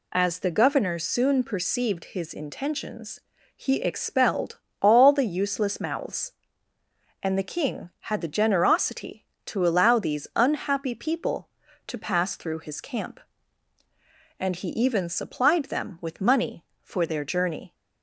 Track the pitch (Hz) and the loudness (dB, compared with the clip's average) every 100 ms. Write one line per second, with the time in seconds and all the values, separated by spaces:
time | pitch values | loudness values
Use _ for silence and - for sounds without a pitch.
0 | _ 185 180 - 185 165 254 277 196 170 | _ 0 0 0 -2 4 4 4 0 -4
1 | - - 262 277 247 185 - - 247 170 | -4 0 2 2 0 -4 -4 -2 -2 -2
2 | - 190 165 - 151 - 285 294 - - | -6 -8 -6 -8 -10 -6 -4 -4 -8 -10
3 | - - _ _ _ _ - 269 180 - | -12 -14 _ _ _ _ -2 0 0 -4
4 | - 262 233 - - - _ _ 202 233 | -4 2 2 2 -6 -10 _ _ 6 8
5 | 277 285 233 175 202 - 202 - 160 139 | 8 6 0 0 -2 0 -2 -2 -6 -4
6 | - - - _ _ _ _ _ _ _ | -6 -8 -10 _ _ _ _ _ _ _
7 | _ _ 190 190 190 349 269 151 175 _ | _ _ 0 0 -2 -2 -2 -2 -12 _
8 | - 214 165 - 220 185 190 339 - - | -6 -4 -2 0 2 4 4 2 0 -6
9 | - - _ _ - 202 175 170 202 240 | -10 -14 _ _ -8 0 2 4 4 4
10 | 170 147 - - 262 302 - 277 269 233 | 2 -4 -2 2 2 2 -2 -2 -2 -4
11 | - 330 - - - _ _ _ - 220 | -4 -2 -2 -4 -8 _ _ _ -12 -10
12 | - 180 180 - 165 160 - 147 - - | -2 0 0 -4 -6 -6 -8 -12 -6 -6
13 | - - _ _ _ _ _ _ _ _ | -6 -10 _ _ _ _ _ _ _ _
14 | _ _ _ _ 190 175 185 - 254 233 | _ _ _ _ -4 -2 -4 0 2 2
15 | 170 - - - 262 339 - 151 104 170 | -2 -6 -8 2 2 2 -2 -4 -6 -8
16 | 165 - 196 262 170 165 _ _ _ 185 | -10 0 2 2 0 -6 _ _ _ -2
17 | 170 156 147 180 180 156 - _ _ _ | -2 -2 -2 -2 -2 -4 -12 _ _ _